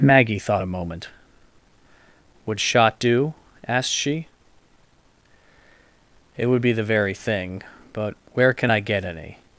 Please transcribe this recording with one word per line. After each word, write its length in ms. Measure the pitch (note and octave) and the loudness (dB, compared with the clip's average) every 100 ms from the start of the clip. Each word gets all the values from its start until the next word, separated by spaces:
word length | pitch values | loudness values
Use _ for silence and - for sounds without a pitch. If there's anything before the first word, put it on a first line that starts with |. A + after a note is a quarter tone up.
Maggie 360 | C#3 C3+ A2+ G2+ | 8 6 4 -2
thought 240 | - G2+ | -2 -2
a 60 | F#2 | -2
moment. 420 | F2+ F2 E2+ - - _ _ _ _ _ _ _ _ _ _ _ _ | -6 -8 -10 -14 -20 _ _ _ _ _ _ _ _ _ _ _ _
"Would 160 | - G#2 | -8 -4
shot 400 | - A#2+ A2+ - | 0 4 4 2
do?" 340 | B2 A#2+ D3 - _ _ - | 2 2 0 -6 _ _ -4
asked 240 | B2 B2+ | -4 -2
she. 340 | - C#3+ D#3 D#3+ _ _ _ _ _ _ _ _ _ _ _ _ _ _ _ _ _ _ _ _ - | -4 -4 -4 -8 _ _ _ _ _ _ _ _ _ _ _ _ _ _ _ _ _ _ _ _ -4
"It 80 | A#2+ | 0
would 160 | B2+ | 2
be 100 | B2 | 2
the 120 | A2+ | 0
very 320 | G#2+ A2 G2+ F#2+ | 0 2 0 -2
thing; 480 | - G2+ F#2 F#2+ - - - | -4 -4 -4 -10 -14 -20 -14
but 200 | - G#2+ - _ - | -6 -6 -8 _ 2
where 180 | B2+ | 2
can 180 | B2 B2 | 2 0
I 120 | A2 | 0
get 240 | G2+ G2+ | 0 -4
any?" 340 | F#2 E2 D2+ - _ | -4 -10 -14 -20 _